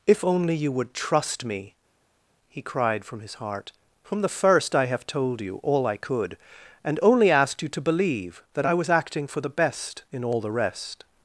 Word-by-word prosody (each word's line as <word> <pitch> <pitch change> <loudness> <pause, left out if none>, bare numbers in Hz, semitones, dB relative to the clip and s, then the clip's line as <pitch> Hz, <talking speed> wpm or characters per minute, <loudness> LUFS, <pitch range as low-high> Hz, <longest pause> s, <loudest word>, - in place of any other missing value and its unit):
"If 210 -3 +6
only 175 -2 +2
you 150 -2 -1
would 125 -1 -4
trust 150 -5 0
me!" 100 -3 -7 0.7
he - - -12
cried 110 -4 -1
from 115 +1 -12
his 105 -2 -12
heart. 105 -2 -8 0.3
"From 205 +1 -4
the 190 - +2
first 190 0 +4
I 130 - +4
have 125 -1 -4
told 130 -5 -2
you 95 -1 -8
all 140 -3 +2
I 105 -3 -2
could, - - -4 0.4
and 150 0 -2
only 220 -1 +8
asked 140 -1 +4
you 155 - -4
to 155 - -6
believe 150 - -1
that 140 - -1
I 155 - +3
was 170 0 0
acting 160 -3 +1
for 145 +2 -6
the 145 - -4
best 150 -2 -2
in 130 -3 -7
all 120 -1 0
the 105 -1 -6
rest. 120 - -4
140 Hz, 205 wpm, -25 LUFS, 115-165 Hz, 0.7 s, only